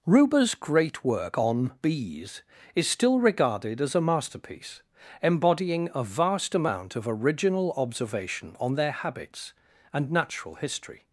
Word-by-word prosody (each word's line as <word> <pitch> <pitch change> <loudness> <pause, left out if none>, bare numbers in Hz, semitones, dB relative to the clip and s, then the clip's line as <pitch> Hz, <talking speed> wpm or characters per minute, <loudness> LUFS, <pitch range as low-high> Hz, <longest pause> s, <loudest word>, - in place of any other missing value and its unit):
Ruber's 265 - +6
great 160 -3 0
work 125 -3 -1
on" 120 +3 +1
Bees" 230 - -4 0.3
is - - +1
still 255 +1 +4
regarded 120 - +2
as 145 +2 -1
a 180 - +5
masterpiece, 165 -4 -4 0.4
embodying 170 0 +2
a 135 -3 -3
vast 175 - 0
amount 100 - -1
of 120 -2 -5
original 155 - +1
observation 115 -10 -5
on 125 +2 -1
their 150 0 0
habits - - -8 0.4
and 140 -1 -2
natural 165 -1 -2
history. - - -7
155 Hz, 130 wpm, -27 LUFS, 125-180 Hz, 0.4 s, Ruber's